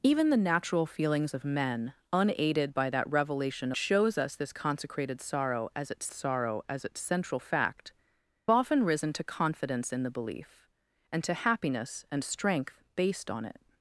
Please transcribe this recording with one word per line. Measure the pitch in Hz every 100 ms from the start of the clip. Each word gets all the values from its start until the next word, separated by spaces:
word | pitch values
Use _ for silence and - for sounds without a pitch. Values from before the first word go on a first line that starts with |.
Even | 262 302 311
the | 262
natural | 185 170 - 175
feelings | 160 - 156 151 151
of | 131
men, | 147 143 135 117 117 - _
unaided | 180 202 - 156 151 143
by | 139 135
that | 131 135
revelation | 147 147 139 135 - 127 127
shows | - 202 220 214
us | 135 -
this | 143
consecrated | - 151 143 - - 139 127
sorrow | - 143 135 120 113
as | - 139
its | - -
sorrow | - 143 127 117 107 -
as | 135
its | - -
central | - 180 175 127
fact, | - 156 113 - - _ _ _ _ _ -
often | 233 254 294
risen | 196 151 156
to | 147
confidence | - - 160 156 135 127 120
in | 127
the | 127
belief, | 123 113 - - - _ _ _ _ _
and | 165
to | -
happiness | 175 233 226 151 123 123 - -
and | 143
strength | - - 202 165 127 - _
based | - 185 185 -
on | 110 110
it. | - _ _